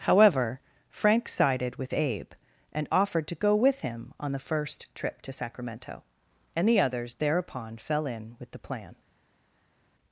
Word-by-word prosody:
However, 135 Hz, -, +6 dB, 0.3 s
Frank 215 Hz, +3 st, +3 dB
sided 125 Hz, -2 st, +2 dB
with 130 Hz, -1 st, -6 dB
Abe, 125 Hz, -9 st, -1 dB, 0.4 s
and 150 Hz, -1 st, -3 dB
offered 185 Hz, -5 st, +2 dB
to 170 Hz, -, -4 dB
go 210 Hz, +5 st, +3 dB
with 265 Hz, +4 st, +4 dB
him 120 Hz, +2 st, -6 dB
on 145 Hz, -1 st, -3 dB
the 135 Hz, -, -2 dB
first 150 Hz, +1 st, -2 dB
trip -, -, -5 dB
to 135 Hz, -, -6 dB
Sacramento, 120 Hz, -1 st, -7 dB, 0.5 s
and 175 Hz, +7 st, +3 dB
the 230 Hz, -3 st, +6 dB
others 120 Hz, -5 st, 0 dB
thereupon 145 Hz, -8 st, -2 dB
fell 150 Hz, +4 st, -1 dB
in 115 Hz, -1 st, -7 dB
with -, -, -13 dB
the -, -, -11 dB
plan. -, -, -9 dB
140 Hz, 155 wpm, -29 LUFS, 125-175 Hz, 0.5 s, However